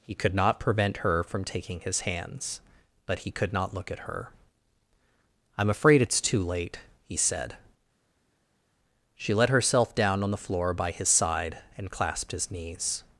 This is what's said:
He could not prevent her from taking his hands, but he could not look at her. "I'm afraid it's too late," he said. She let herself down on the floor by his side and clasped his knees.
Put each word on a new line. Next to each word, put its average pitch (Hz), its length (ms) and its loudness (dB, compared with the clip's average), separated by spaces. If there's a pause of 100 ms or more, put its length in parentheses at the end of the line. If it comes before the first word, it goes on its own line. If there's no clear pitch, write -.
He 104 120 -8
could 92 200 0
not 98 240 2
prevent 104 380 2
her 85 260 0
from 98 200 -6
taking 90 360 -8
his - 220 -4
hands, - 600 -6 (440)
but 92 140 -4
he 107 120 -8
could 98 220 -2
not 95 200 -2
look 90 180 -8
at 87 80 -8
her. - 320 -10 (1300)
"I'm 104 120 2
afraid 147 320 6
it's - 200 2
too 98 240 0
late," 87 340 -4 (240)
he - 120 -12
said. 65 420 -2 (1600)
She - 200 0
let 120 160 6
herself 127 440 4
down 98 280 2
on 101 80 0
the 101 60 -2
floor 90 360 -2
by 87 180 -2
his 92 180 -4
side 82 500 0 (180)
and 101 140 -8
clasped - 400 -4
his - 200 -6
knees. 85 520 -8 (160)